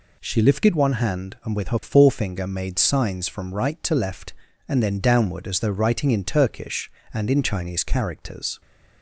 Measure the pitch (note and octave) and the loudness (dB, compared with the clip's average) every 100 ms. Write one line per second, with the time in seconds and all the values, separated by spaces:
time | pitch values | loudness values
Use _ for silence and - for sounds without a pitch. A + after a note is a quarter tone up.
0 | _ _ - - A2 - G#3+ E3+ C#3 A#2+ | _ _ -4 2 2 4 0 2 0 0
1 | A2+ F#2 F#2+ - A2+ G#2 F#2+ A#2 - C#3 | -2 -2 -8 -10 -6 -4 -2 -4 4 6
2 | C#3+ - G2 F2+ F#2+ F#2+ F#2+ F#2 - C#3 | 6 4 -6 -4 -4 -4 -4 -2 0 0
3 | A#2 F#2 - - F#2 G2 B2+ D#3+ - D3+ | 0 -2 -6 -8 -6 -2 -4 -4 -2 0
4 | F#2+ - - - - _ - C#3 G#2+ G2 | -2 -6 -14 -16 -20 _ -2 0 0 2
5 | B2 B2 G#2 F2 F#2+ F#2 A2 G2 A2 A#2+ | 2 4 2 -4 -6 -2 -2 0 0 2
6 | C#3+ G#2+ F#2 D3+ C3+ - - - - - | 0 0 0 2 2 0 -8 -8 -10 -18
7 | - A2+ G#2+ C#3 - G2 F2 F2 - C3 | -10 -4 0 0 2 -2 -2 -6 2 2
8 | G2+ D#2+ - - - - _ _ _ _ | 2 -6 -12 -10 -10 -10 _ _ _ _